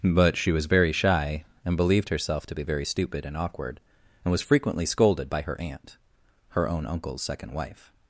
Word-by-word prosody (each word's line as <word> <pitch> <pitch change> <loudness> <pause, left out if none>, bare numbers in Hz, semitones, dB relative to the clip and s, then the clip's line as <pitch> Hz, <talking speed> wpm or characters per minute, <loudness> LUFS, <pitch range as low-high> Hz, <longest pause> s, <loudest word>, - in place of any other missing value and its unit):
But 90 -2 +5
she 90 - +1
was 80 -2 0
very 90 0 +5
shy, 75 -4 +1 0.2
and 90 -1 -1
believed 95 +4 +3
herself - - -2
to 85 - -9
be 75 -2 -6
very 70 -1 -3
stupid 70 0 -3
and 75 +2 -9
awkward; 85 +2 -6 0.4
and 90 - +1
was 90 - +1
frequently 140 -11 +2
scolded 85 - +3
by - - -2
her - - -7
aunt, 80 -6 -10 0.5
her - - 0
own 85 -2 -3
uncle's 75 -6 -6
second - - -6
wife. - - -9
85 Hz, 195 wpm, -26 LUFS, 75-90 Hz, 0.5 s, But